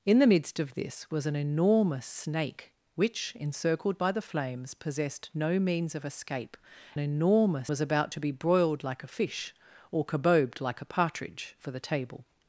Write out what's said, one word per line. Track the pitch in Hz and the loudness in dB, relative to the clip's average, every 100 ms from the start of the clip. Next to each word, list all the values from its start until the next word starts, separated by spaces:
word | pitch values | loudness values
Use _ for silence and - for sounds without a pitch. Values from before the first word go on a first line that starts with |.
In | - 233 | 6 6
the | |
midst | 277 180 - - | 8 6 4 -4
of | 143 | -4
this | - 135 - - | -4 -8 -10 -6
was | 156 147 | -4 -2
an | |
enormous | 147 147 151 185 220 196 135 - | -2 -2 2 4 4 4 0 -8
snake, | - - 160 143 - - _ _ | -8 -4 -2 -4 -6 -20 _ _
which, | - 226 - - | -2 -2 -2 -10
encircled | - 147 139 165 160 202 180 | -6 -6 -2 -2 0 -2 0
by | 180 | -2
the | 208 | -2
flames, | - 160 131 127 131 | -4 -6 -4 -8 -12
possessed | - 160 139 147 - - | -8 -6 -4 -4 -6 -10
no | 151 156 190 | -4 0 0
means | 185 170 165 | 0 0 -2
of | 156 | -6
escape, | 143 - - 135 113 - - - - 147 | -8 -10 -8 -8 -8 -16 -20 -20 -10 -4
enormous | 143 147 170 214 214 147 123 | -2 2 4 6 4 0 -2
was | 143 | -2
about | 147 151 147 | 2 2 2
to | - | -2
be | 147 | -4
broiled | 131 165 185 165 147 | -2 2 4 4 0
like | 135 131 | -4 -8
a | 131 | -10
fish, | - 185 - - _ - - - | -4 -4 -4 -12 _ -20 -20 -6
or | 165 | -4
kabobed | 147 147 156 170 131 - | -2 0 4 4 4 -2
like | 131 - | -6 -6
a | |
partridge | - - 170 - - - - _ | -6 0 0 -2 -12 -12 -16 _
for | 147 | -10
the | 127 | -10
table. | - 151 123 - - _ | -4 -4 -4 -12 -18 _